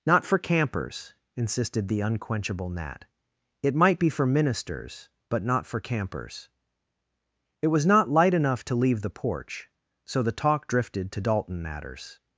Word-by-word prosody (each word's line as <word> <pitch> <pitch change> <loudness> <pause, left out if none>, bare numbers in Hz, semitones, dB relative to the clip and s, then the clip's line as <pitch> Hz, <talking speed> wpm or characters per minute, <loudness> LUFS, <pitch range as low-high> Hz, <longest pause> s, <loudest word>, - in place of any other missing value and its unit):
"Not 175 +3 +5
for 195 - +3
campers," 160 -6 -1 0.2
insisted 110 -2 -2
the 105 +1 -1
unquenchable 105 -3 -3
Nat, 80 -7 -9 0.6
"It 140 -1 +1
might 180 +2 +6
be 170 -3 +4
for 145 -1 0
ministers, 125 - -1 0.2
but - - -1
not 125 +3 0
for 115 - -5
campers." 105 -5 -7 1.1
It 155 - +2
was 160 -1 +3
not 210 +3 +6
light 165 +5 +6
enough 140 -8 +1
to 125 - -2
leave 120 -3 +2
the 105 - -4
porch, - - -6 0.3
so 130 - -1
the 115 - 0
talk 150 +3 0
drifted 100 -6 -2
to 100 - -6
Dalton 100 -4 -1
matters. 75 -2 -11
120 Hz, 155 wpm, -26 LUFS, 100-150 Hz, 1.1 s, might